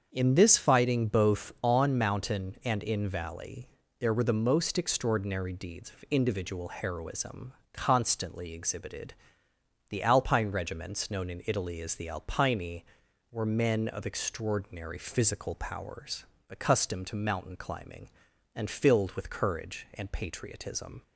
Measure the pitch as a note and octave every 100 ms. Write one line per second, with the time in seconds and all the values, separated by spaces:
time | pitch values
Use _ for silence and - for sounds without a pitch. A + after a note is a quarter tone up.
0 | _ - B2+ C#3 A3 - - B2+ B2 A#2+
1 | A2 A2+ G#2+ G#2 - - A#2+ B2 C#3+ B2+
2 | G#2+ G2+ - G#2 F#2+ - B2 G#2+ - G#2
3 | G2+ F#2 E2 E2+ - A#2 - _ _ _
4 | A#2 A2 A#2 A2 A2+ D#3 - - - -
5 | A#2 A2 G2 F#2+ F#2 F#2 F2+ E2+ - -
6 | - C#3+ B2 G2 F2 F#2 F2 - G2 F2
7 | E2 - - F#2+ A#2+ - _ - - B2+
8 | A2+ - F2 F2 F2 E2 - F2 D#2 D2
9 | - - - _ _ _ _ _ _ G2
10 | A2 B2+ - B2+ G#2+ F#2+ E2+ E2 F2 G2+
11 | - G2 F2+ E2+ - G2+ F2+ E2+ E2 -
12 | E2 D#2 - - C3+ A2+ F2 E2+ - _
13 | _ _ _ A#2 A2 A2 A#2 A2 A2 G#2+
14 | G#2 - - - A2 G#2 F#2+ E2+ E2 E2
15 | - - A2+ - - E2+ - F2+ F2+ -
16 | - - - _ _ G2 - C3+ - F#2
17 | - G#2+ G#2 F#2+ E2+ F2 - F2 E2+ -
18 | - _ _ _ _ - G#2+ - C#3+ A#2
19 | F#2+ - - - G#2 E2 E2+ - - -
20 | G2 - F2 - - - - - G1+ -
21 | _